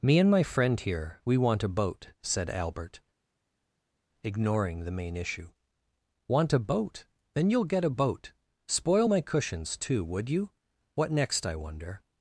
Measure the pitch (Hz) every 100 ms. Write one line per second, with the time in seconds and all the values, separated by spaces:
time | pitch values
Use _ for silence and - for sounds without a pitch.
0 | 127 156 196 196 160 - 127 117 101 85
1 | 80 - 120 127 123 107 101 92 98 -
2 | - _ - - 87 95 85 82 85 -
3 | _ _ _ _ _ _ _ _ _ _
4 | _ _ 113 104 107 107 95 82 85 92
5 | 87 87 87 - 85 _ _ _ _ _
6 | _ _ - 131 160 139 104 190 208 -
7 | - _ _ 147 185 247 170 185 170 123
8 | 139 - - _ _ _ - - - 196
9 | 233 196 147 156 - 85 80 - - 123
10 | 82 92 117 165 202 _ _ _ _ -
11 | 156 151 135 - 92 80 78 78 85 101
12 | _ _